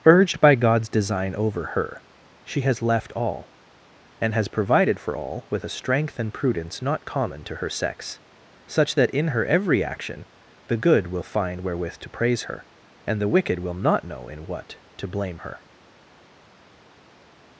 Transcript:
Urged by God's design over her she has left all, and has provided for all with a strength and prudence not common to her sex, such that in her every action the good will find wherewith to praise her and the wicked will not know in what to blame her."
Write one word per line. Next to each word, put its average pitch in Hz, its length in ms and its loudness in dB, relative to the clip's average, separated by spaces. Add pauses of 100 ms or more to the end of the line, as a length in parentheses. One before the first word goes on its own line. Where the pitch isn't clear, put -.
Urged 180 380 6
by 147 140 10
God's 117 340 4
design 98 460 0
over 104 380 -2
her - 300 -4 (400)
she - 180 -2
has 127 200 2
left 117 340 0
all, - 380 -4 (680)
and 113 140 0
has 107 140 2
provided 113 520 2
for - 160 -4
all 78 360 -6
with 104 120 -2
a 101 60 -8
strength 143 500 -2
and 110 140 -4
prudence 85 480 -2
not 139 240 -4
common 85 400 -6
to 80 120 -10
her 87 120 -6
sex, - 540 -8 (440)
such - 280 0
that 131 160 4
in 156 180 0
her 117 160 0
every 147 400 2
action - 400 -8 (440)
the 117 100 0
good 117 300 4
will 87 140 -4
find 92 380 -4
wherewith 87 360 -4
to - 140 -14
praise 120 340 0
her - 220 -12 (400)
and 107 140 -2
the 101 80 0
wicked 107 320 0
will 87 140 -4
not 120 320 0
know 65 220 -10
in 76 180 -12
what - 320 -10 (180)
to - 100 -8
blame 92 340 -6
her." - 240 -12 (2000)